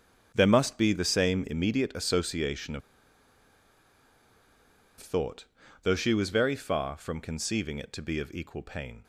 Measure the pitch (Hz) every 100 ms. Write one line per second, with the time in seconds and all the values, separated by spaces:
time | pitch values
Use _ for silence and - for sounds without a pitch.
0 | _ _ _ - 98 117 139 - 110 90
1 | 87 101 92 92 - 82 92 127 127 -
2 | - 90 85 82 73 71 - 71 - _
3 | _ _ _ _ _ _ _ _ _ _
4 | _ _ _ _ _ _ _ _ _ -
5 | - 92 69 - - _ - - 92 92
6 | 120 110 95 110 131 139 - 80 67 73
7 | - 80 - 78 - 110 78 71 - -
8 | 80 78 69 90 80 73 - 80 65 57